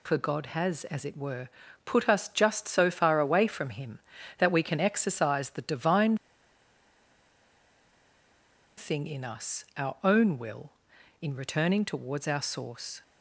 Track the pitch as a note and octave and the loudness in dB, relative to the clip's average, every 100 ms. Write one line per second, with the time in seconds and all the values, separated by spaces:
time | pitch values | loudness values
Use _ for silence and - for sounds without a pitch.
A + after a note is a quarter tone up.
0 | - D#3 - D3 C#3 E3 F#3 D#3+ - C#3+ | 0 0 0 -4 -4 -2 -2 -4 -6 -6
1 | C#3+ - C#3 B2+ B2+ - - - - A#3+ | -8 -8 -8 -8 -10 -18 -20 -18 0 2
2 | - G3+ - - G#3+ - - - F3+ - | 4 2 2 2 2 2 0 4 4 4
3 | E3 D#3 C#3+ F3 A3 - C#3 G#2 C3 - | 4 4 4 4 2 -2 -8 -6 -12 -14
4 | _ - - - F3+ E3+ D#3+ D#3+ G3 - | _ -20 -20 0 2 2 0 0 0 0
5 | - - D3+ C#3 C#3 - - C#3 D#3+ F#3 | -2 0 0 0 -4 -8 -6 -2 2 4
6 | A3 A3 _ _ _ _ _ _ _ _ | 4 2 _ _ _ _ _ _ _ _
7 | _ _ _ _ _ _ _ _ _ _ | _ _ _ _ _ _ _ _ _ _
8 | _ _ _ _ _ _ _ - - D3+ | _ _ _ _ _ _ _ -16 -4 -4
9 | D3 C#3 B2 G#2 - - - - C#3 - | -4 -8 -8 -8 -8 -8 -8 -6 -6 0
10 | F#3+ G#3+ A3 C3+ A2+ A2 D3 _ _ - | 4 4 4 2 -6 -10 -14 _ _ -20
11 | - _ D#3 C3 C3+ D#3 E3+ G3+ G#3 C#3 | -20 _ -6 -6 -4 0 2 2 0 -4
12 | B2+ C#3+ D3+ C#3+ - - A#2+ A2+ - - | -4 -4 -2 -2 -2 -6 -8 -10 -12 -12
13 | _ _ | _ _